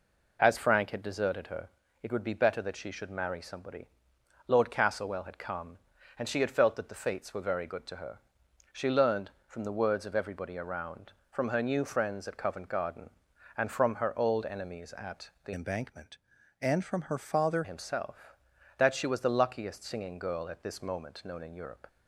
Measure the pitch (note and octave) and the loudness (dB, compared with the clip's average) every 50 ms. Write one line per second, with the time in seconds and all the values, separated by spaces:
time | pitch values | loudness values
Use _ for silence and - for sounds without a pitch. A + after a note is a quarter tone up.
0 | _ _ _ _ _ _ _ - A2 A#2 A2+ - - B2 A2 G#2 G2+ - - F#2+ | _ _ _ _ _ _ _ 6 6 6 6 6 4 6 6 6 4 0 -4 -6
1 | G2 G#2 F#2+ G#2 G#2 F#2+ F#2 F#2+ E2 - - D#2+ E2 - _ _ _ _ _ _ | -6 -6 -2 0 0 0 0 -2 -8 -8 -8 -8 -10 -12 _ _ _ _ _ _
2 | - A2+ A#2+ A#2 G2+ A#2 G#2+ - B2 A2 - A#2 G2+ G2 F2+ - - G#2 F#2+ - | -6 -2 -2 -2 0 -2 2 6 6 6 6 4 -4 -4 -6 -6 -10 -10 -8 -8
3 | G#2 F#2 G2 F#2 F#2 F2+ F2+ F2 - - - F2+ F2+ F#2+ E2+ F2 - _ _ _ | -10 -8 -4 -4 -2 -2 -4 -6 -8 -12 -14 -12 -12 -12 -12 -12 -14 _ _ _
4 | _ _ _ _ _ _ _ _ _ - B2+ B2 A#2 A#2 - - A2 G#2 - - | _ _ _ _ _ _ _ _ _ 4 6 6 6 4 4 4 4 4 4 0
5 | G#2 G2 G2 F#2 F2 F#2+ F2 _ - - G2 F2 E2+ E2+ F2 - _ _ _ _ | -6 -4 -4 -6 -6 -10 -12 _ -8 -6 -6 -6 -6 -10 -16 -20 _ _ _ _
6 | - - - - A#2+ - - C#3+ C3+ A#2+ - - B2+ A2 - - G2+ - G#2 - | -20 -20 -8 -6 -6 -2 2 2 2 2 6 6 6 6 6 0 -10 -10 -14 -4
7 | - B2 G2 F#2 - - - G#2 F#2 G2+ F#2 F2+ E2+ E2+ F#2+ F2 - - F2+ F2 | -4 -4 -4 -4 -8 -8 -10 -4 -2 -2 -2 -2 -2 -6 -8 -10 -10 -12 -12 -10
8 | F2 - - - _ _ _ _ _ _ _ _ _ _ _ - - C3 C3 C#3 | -10 -12 -12 -14 _ _ _ _ _ _ _ _ _ _ _ -2 0 2 6 6
9 | C3+ B2 G#2+ G2+ F#2+ - - _ _ _ - A#2 G#2 G#2 G2+ G#2+ A2+ G#2+ G#2 G2+ | 6 6 6 2 -2 -6 -14 _ _ _ -8 -6 -6 -4 2 2 4 4 4 2
10 | G#2 G#2 F2+ F2+ F2 G2+ F#2+ F#2 F#2 F2 F2+ F2 F2 F2+ F#2 E2+ E2+ E2 D#2+ - | 0 -2 -2 -2 -2 -2 -6 -8 -8 -6 -6 -8 -6 -4 -6 -6 -6 -8 -10 -12
11 | G2+ - - _ _ _ - - B2+ A2+ A#2+ A#2 A#2 B2+ C3+ C#3+ C#3+ - - B2+ | -16 -20 -20 _ _ _ -2 -2 0 2 2 0 2 2 0 0 -2 0 2 2
12 | A2 G#2 G2+ G2 F2+ G#2 - - - G2+ - F#2+ F2+ - - F#2+ F2 E2+ E2 - | 2 2 0 -4 -8 -8 -10 -2 -4 -4 -4 -4 -8 -2 -2 0 0 -2 -4 -8
13 | - - _ _ _ _ _ _ - - - - A2+ G#2+ - - C3 A#2 A2 - | -16 -18 _ _ _ _ _ _ -20 -10 -4 -4 -2 -2 4 4 4 4 4 0
14 | A#2+ G#2+ - - A#2+ A2+ A2+ A2 A2 - G2+ G2 F#2+ F2+ F2 E2+ F2 - - - | -2 -2 0 2 2 2 2 2 -2 -4 -6 -6 -6 -8 -10 -12 -12 -14 -12 -10
15 | G#2+ F#2+ E2+ _ - - _ _ _ - G2 F2 E2+ F2+ F#2+ G#2+ B2 - _ - | -10 -10 -10 _ -14 -20 _ _ _ -8 -8 -6 -4 -2 -2 -2 -4 -6 _ -20
16 | D#2+ _ - _ _ _ _ _ _ _ _ _ - B2+ C#3+ F3+ F3+ - - F3+ | -20 _ -20 _ _ _ _ _ _ _ _ _ 2 2 2 2 2 0 -4 -4
17 | D3+ - D3+ C3+ - - - D#3 D#3 D#3+ D#3 E3 D#3 - F2 - - - - B2 | -2 -4 -4 -6 -4 0 2 4 4 4 2 0 -2 -2 -8 -10 -6 -4 -4 -4
18 | - - - - - - - _ _ _ _ _ - - - - C3 C3+ C3 - | -4 -6 -10 -18 -20 -20 -20 _ _ _ _ _ -20 -20 2 4 4 4 6 2
19 | - C3+ B2+ A#2+ - B2+ A#2+ B2 B2+ B2+ - - G#2+ G2 - - - - - A2 | -2 -2 -2 2 2 2 4 4 4 4 2 -8 -8 -8 -8 -10 -10 -8 -6 -6
20 | G2 F#2 F2+ F2 F#2 F2+ F2 E2+ E2 F2 E2+ - _ G2+ - - - F#2+ F#2 F2 | -6 -6 -8 -6 -4 -4 -4 -4 -4 -8 -10 -8 _ -10 -8 -6 -6 -4 -4 -4
21 | D#2+ D2 C#2+ - - F#2 F2 E2+ E2 E2 E2+ F2+ E2+ C2+ A1 - - - _ _ | -6 -12 -16 -12 -12 -10 -10 -10 -10 -10 -10 -10 -10 -10 -12 -14 -18 -20 _ _
22 | _ | _